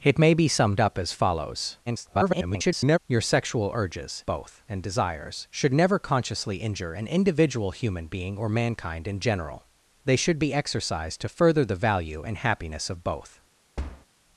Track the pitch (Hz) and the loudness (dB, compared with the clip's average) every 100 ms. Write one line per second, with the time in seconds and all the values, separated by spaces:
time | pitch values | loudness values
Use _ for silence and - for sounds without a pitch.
0 | 147 135 160 165 160 - 113 98 107 - | 4 6 6 6 2 4 2 4 2 0
1 | 85 - 98 82 67 58 - - - 117 | -6 0 0 0 -4 -8 -10 -8 -8 -8
2 | - - 190 175 87 95 180 170 131 165 | -4 0 0 0 -2 0 0 2 2 2
3 | - 120 - 143 - 123 101 117 95 80 | 2 0 2 0 0 -2 -2 -2 -4 -4
4 | 67 - - 78 - - - 98 87 92 | -10 -8 -6 -6 -8 -20 -10 -8 -4 -2
5 | 92 78 67 - - - 143 139 185 196 | -2 -2 -10 -14 -12 -2 2 4 4 2
6 | - 135 - 104 - 95 113 98 87 85 | 2 0 0 -6 -4 -4 -4 -4 -6 -8
7 | 107 175 196 151 160 120 98 - 117 90 | -2 2 2 4 2 2 -4 -2 -2 -2
8 | 80 98 90 101 110 110 117 113 85 82 | -6 -6 -6 -4 -2 0 0 -4 -6 -8
9 | 90 98 120 98 76 62 _ _ _ _ | -6 -2 0 0 -4 -10 _ _ _ _
10 | 135 131 - 156 147 135 - 110 - 85 | 0 2 2 2 0 0 -2 -4 -2 -4
11 | 80 - 110 - 170 156 120 92 113 98 | -4 -6 -8 4 4 6 2 2 2 2
12 | 80 78 113 104 123 104 82 78 - 87 | 0 -8 -8 -2 0 -2 -4 -6 -8 -4
13 | 92 73 - - _ _ _ - - - | -4 -4 -8 -20 _ _ _ -10 -8 -12
14 | _ _ _ | _ _ _